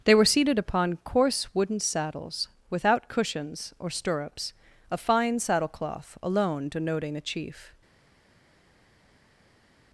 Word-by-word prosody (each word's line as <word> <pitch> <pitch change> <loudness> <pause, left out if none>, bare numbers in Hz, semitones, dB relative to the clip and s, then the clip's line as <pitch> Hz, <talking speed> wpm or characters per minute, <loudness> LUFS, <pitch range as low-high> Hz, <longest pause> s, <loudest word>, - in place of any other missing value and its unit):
They 215 - +10
were 215 0 +8
seated 290 +3 +6
upon 180 -3 0
coarse 255 0 +3
wooden 200 +3 0
saddles, 155 -5 -2 0.2
without 205 +6 +3
cushions 155 - -3
or 175 -2 -7
stirrups, 150 -3 -4 0.4
a - - -2
fine 235 +1 +2
saddle 170 -8 +1
cloth 155 -1 -9
alone 180 -7 0
denoting 160 -1 -3
a 150 - -7
chief. - - -8
180 Hz, 115 wpm, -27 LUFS, 155-215 Hz, 0.4 s, They